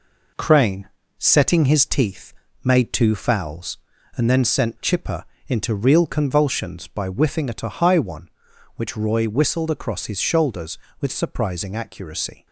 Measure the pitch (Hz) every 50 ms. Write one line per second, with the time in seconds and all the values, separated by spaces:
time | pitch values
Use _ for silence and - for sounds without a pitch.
0 | _ _ _ _ _ _ _ - - - 156 147 127 104 95 98 101 - _ _
1 | _ _ _ _ - - - 151 135 - 175 165 151 131 151 147 - _ - -
2 | 120 98 92 - - - - - _ _ _ _ - 131 127 127 123 - - -
3 | 120 110 107 - - - 113 101 85 76 78 85 - - - - _ _ _ _
4 | _ _ - - 117 113 127 135 127 - - - 123 117 - _ - - 180 -
5 | - - 92 82 - - _ _ _ - 131 110 - - 110 98 104 131 147 170
6 | 175 - - 151 151 135 127 147 151 135 - - - 87 82 82 - - _ 107
7 | 98 95 92 104 151 143 - 165 147 123 - - - 107 - - 170 180 190 170
8 | 117 92 80 76 87 - _ _ _ _ _ _ - - - - 117 - - 110
9 | 107 107 110 113 113 110 104 127 151 - - 165 160 156 156 - - - 101 -
10 | - - 104 - - - - 165 160 135 101 87 82 80 - - - - _ -
11 | - 135 - - 175 - _ - 113 95 90 85 101 95 98 110 113 - - -
12 | 95 80 78 - - - - - _ _